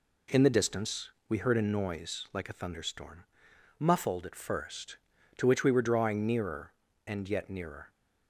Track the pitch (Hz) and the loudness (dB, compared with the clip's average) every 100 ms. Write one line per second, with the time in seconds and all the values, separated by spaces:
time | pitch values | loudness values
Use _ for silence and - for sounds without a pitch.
0 | _ _ - 131 139 107 - - 110 - | _ _ 0 6 6 6 2 -4 -6 -8
1 | - _ _ 107 127 113 104 104 95 80 | -10 _ _ -2 2 2 2 0 -2 -4
2 | 82 - - 98 - - 90 82 - - | -8 -10 -8 -8 -8 -10 -8 -6 -8 -10
3 | 73 82 _ _ _ _ _ _ 160 175 | -16 -18 _ _ _ _ _ _ 2 2
4 | - 90 - - - 90 73 - - - | 0 -2 -6 -12 -4 -4 -4 -14 -14 -18
5 | _ _ _ - 123 127 139 123 113 117 | _ _ _ 0 2 4 6 4 4 2
6 | 113 104 107 117 98 73 80 _ _ _ | 2 2 2 0 0 -6 -10 _ _ _
7 | - 104 95 101 - 95 82 71 - _ | -8 -8 -2 -4 -4 -8 -8 -12 -18 _
8 | _ _ | _ _